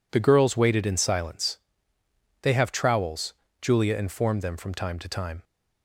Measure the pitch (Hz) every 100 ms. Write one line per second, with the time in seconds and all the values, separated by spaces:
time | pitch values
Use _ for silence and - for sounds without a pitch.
0 | _ 117 107 139 135 117 117 110 101 92
1 | - 92 82 - - - _ _ _ _
2 | _ _ _ _ 143 127 120 - 131 117
3 | 87 78 - _ _ _ - 117 107 107
4 | 98 - 113 107 90 85 98 92 92 87
5 | 87 - 90 82 _ _ _ _